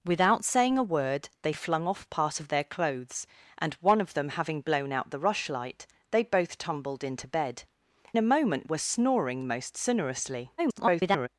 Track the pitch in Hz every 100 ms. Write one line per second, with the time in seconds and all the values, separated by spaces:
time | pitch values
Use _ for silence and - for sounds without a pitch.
0 | 175 170 185 - - 254 254 262 226 160
1 | 135 143 - _ 151 147 - 160 175 196
2 | - - 151 - 147 147 147 - 160 127
3 | 123 - - _ - - 160 - 180 214
4 | 190 156 143 170 160 156 160 147 139 131
5 | - 139 180 208 - 135 123 - - _
6 | _ 226 233 190 175 - 170 151 139 135
7 | 139 127 139 160 139 120 - _ _ _
8 | _ 226 226 285 262 139 - 156 - -
9 | 247 247 131 127 131 120 - - - 240
10 | 135 127 - 127 127 - 330 - 180 175
11 | 180 185 123